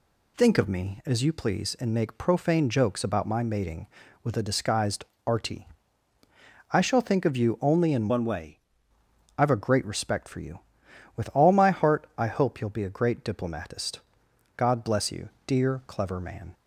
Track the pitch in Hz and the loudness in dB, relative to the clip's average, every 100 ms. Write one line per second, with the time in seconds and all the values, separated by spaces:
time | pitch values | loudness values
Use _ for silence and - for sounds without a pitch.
0 | _ _ _ - 240 180 98 92 95 98 | _ _ _ 4 6 6 2 -2 -4 -6
1 | - 117 139 160 117 95 101 - 120 113 | -2 0 0 0 -4 -2 -6 -4 -2 0
2 | 110 - - 180 - 165 139 135 117 - | -2 -2 0 0 2 2 2 2 2 0
3 | 104 101 104 113 117 104 87 82 98 - | -2 -2 0 -2 -2 -2 -4 -8 -12 -20
4 | - _ 120 110 104 - - 113 104 - | -20 _ -6 -4 -4 -2 0 0 0 -2
5 | - _ - 117 - - - - _ _ | -12 _ -2 -2 -4 -12 -16 -20 _ _
6 | _ _ _ _ - - _ 180 190 254 | _ _ _ _ -20 -20 _ 0 4 0
7 | - 190 180 127 117 107 143 165 165 135 | 2 0 2 2 0 2 2 2 2 2
8 | 104 123 113 95 80 73 _ _ _ _ | 2 0 0 -4 -8 -20 _ _ _ _
9 | _ _ _ - 147 117 - 131 104 - | _ _ _ 0 2 2 2 0 0 -8
10 | - 104 - 87 80 82 _ _ _ - | -4 -4 -4 -12 -12 -14 _ _ _ -20
11 | - - - 139 165 196 190 180 151 151 | -14 -8 -2 4 6 6 4 4 2 2
12 | - - 113 - 131 - 107 113 98 - | -4 -6 -4 0 -2 0 -8 -6 -8 -2
13 | 120 113 - 98 90 76 - - - - | -2 0 -6 -6 -8 -8 -12 -10 -10 -10
14 | _ _ _ _ _ - 123 123 113 104 | _ _ _ _ _ -2 0 0 0 -2
15 | - - - _ - 131 131 131 - - | -2 -8 -14 _ -2 0 0 -2 -8 -6
16 | 95 92 87 87 85 - | -4 -4 -8 -12 -14 -18